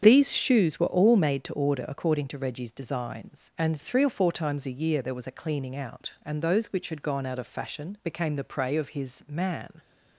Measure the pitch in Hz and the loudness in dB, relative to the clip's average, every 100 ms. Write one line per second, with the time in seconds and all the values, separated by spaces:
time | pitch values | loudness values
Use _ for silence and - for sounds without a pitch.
0 | 208 269 277 - - 240 170 - 170 180 | 10 8 6 0 4 4 4 2 0 4
1 | 208 233 151 139 - - 143 135 127 - | 6 6 4 0 -4 -2 0 0 -4 -4
2 | 165 147 139 139 131 120 120 - 131 131 | 0 0 -2 -6 -6 -6 -10 -10 -6 -6
3 | 120 113 - - - - 160 156 - 254 | -6 -10 -14 -18 -18 -2 -2 -2 -2 2
4 | 285 - 175 - 156 143 131 127 160 151 | 2 2 0 2 -2 -2 -6 -4 0 0
5 | 127 127 127 - 165 147 131 135 127 - | -2 -6 -8 -8 -4 -4 -4 -6 -8 -10
6 | - - 147 151 165 196 226 180 - 151 | -14 -12 -6 -2 2 0 0 -6 -4 -6
7 | 151 139 135 127 120 - 120 - 151 208 | -4 -2 -4 -6 -6 -8 -8 -8 -10 -8
8 | 165 - 165 143 135 - 131 151 143 143 | -10 -4 -2 -2 -4 -4 -2 -2 -2 -6
9 | 131 - - 147 185 135 - - _ _ | -6 -10 -10 -4 -4 -4 -10 -18 _ _
10 | _ | _